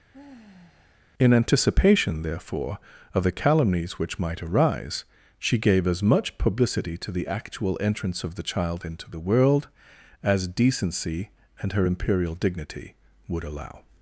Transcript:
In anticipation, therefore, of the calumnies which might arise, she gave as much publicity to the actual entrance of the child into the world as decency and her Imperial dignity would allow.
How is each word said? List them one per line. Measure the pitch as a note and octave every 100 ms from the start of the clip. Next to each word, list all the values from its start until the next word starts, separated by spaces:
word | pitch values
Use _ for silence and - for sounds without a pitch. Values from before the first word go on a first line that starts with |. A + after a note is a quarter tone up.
| _ C4 C#4+ B3+ G#3+ F#3 F3 _ _ _ _ _
In | B2
anticipation, | A#2+ A#2 C3+ - - G3 G#3 - D#2+
therefore, | D#2+ D#2+ - D#2 C2 F#2+ - - -
of | F#2+
the | F#2
calumnies | - C#3+ D#3 A#2 F2 E2+ -
which | E2 -
might | E2 E2
arise, | E2 G2+ D#3 C#2 A#1 - - _ _ _
she | - A#2
gave | A2 F#2+ F2
as | F2
much | G2+ E3+ - -
publicity | A2+ G#2+ A#2+ - E2 E2+
to | -
the | F2+ -
actual | G2 - - G2 F2+
entrance | G#2 G#2+ F#2 F2
of | F2
the | F2+
child | - - E2+ F2
into | E2 E2 -
the | D#2+
world | F2 A#2+ C3+ C#3+ - _ - - - _
as | G2+ G2 F#2
decency | F2+ B2 - F2+ - - E2 - _ _ -
and | F#2+
her | G2+
Imperial | F#2 F2+ - F#2+ E2+
dignity | E2 G2+ F2 D2+ C#2+ - _ _ _ -
would | E2
allow. | D2 D2 - - _ _